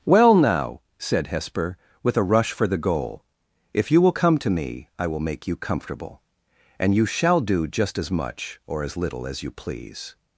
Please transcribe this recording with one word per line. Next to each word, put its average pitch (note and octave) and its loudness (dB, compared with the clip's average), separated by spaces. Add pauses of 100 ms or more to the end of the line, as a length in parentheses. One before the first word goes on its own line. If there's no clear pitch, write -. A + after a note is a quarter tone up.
"Well, A3+ 8
now," E2+ 2 (160)
said E2 -2
Hesper, E2+ -6 (240)
with B2 0
a G#2+ 2
rush G#2+ 2
for A2 0
the F2+ 0
goal, D2+ -4 (480)
"if - -2
you E3 6
will F3+ 6
come E3+ 2
to B2+ -2
me, C#2 -4 (100)
I F2+ -4
will D#2 -4
make D#2 -6
you E2+ -4
comfortable; - -8 (580)
and G2 2
you A2 2
shall E3+ 0
do F#2 0
just G2+ -4
as D#2 -6
much D2+ -6
or D2+ -6
as C#2 -8
little C2 -6
as C2+ -8
you C2+ -8
please." - -12 (240)